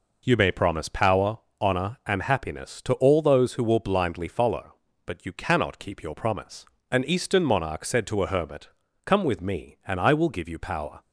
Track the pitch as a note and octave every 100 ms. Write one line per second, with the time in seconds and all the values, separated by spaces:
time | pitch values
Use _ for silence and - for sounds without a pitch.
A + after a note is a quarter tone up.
0 | _ _ - A#2 F#2+ - F2+ D#2+ - -
1 | G2 F#2+ G2+ A2+ _ _ G2+ F#2 F#2+ B2+
2 | - G2 F#2 C3+ G2+ C#2 C2+ - - B2+
3 | C3 D3+ D3+ C3 B2 - A2+ A2+ G2 F#2
4 | F2 F2 E2 - A#2+ E2 - _ _ _
5 | - F2+ G2 - - E3 D2 - - -
6 | D#2+ D2+ A2+ F#2+ - - - _ _ B2+
7 | C3+ F3+ - F#3+ D#3 G2 D#2+ D#2 - A#2+
8 | G2+ G#2 F2 F#2 D#2 C#2+ - _ _ _
9 | - G#3 E3+ F#2+ F#2 F2+ C2+ _ - F#2
10 | G#2 D3+ E3 F#2+ E2 D#2+ - E2 D2 -
11 | _